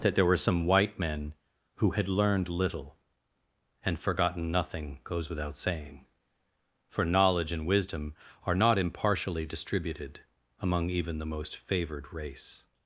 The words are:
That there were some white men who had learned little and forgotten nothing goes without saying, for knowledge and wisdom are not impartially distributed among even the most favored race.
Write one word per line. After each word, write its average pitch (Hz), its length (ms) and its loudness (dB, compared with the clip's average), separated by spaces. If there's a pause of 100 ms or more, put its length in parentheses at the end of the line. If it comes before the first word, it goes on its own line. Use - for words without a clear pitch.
That 98 140 2
there 95 100 6
were 90 120 6
some 87 280 2
white 98 320 4
men 76 380 -4 (400)
who 104 160 2
had 101 180 -2
learned 95 400 2
little 87 480 -2 (840)
and 87 160 0
forgotten 87 520 0
nothing 80 520 -2
goes 85 260 -4
without 76 280 -6
saying, 78 480 -4 (840)
for - 180 -2
knowledge 87 460 4
and 80 140 -4
wisdom 82 500 0 (280)
are 90 120 0
not 110 220 4
impartially 90 680 0
distributed 80 760 -4 (380)
among 87 300 0
even 85 300 -2
the 78 60 -6
most 78 300 -6
favored 76 560 -4
race. 76 540 -12 (200)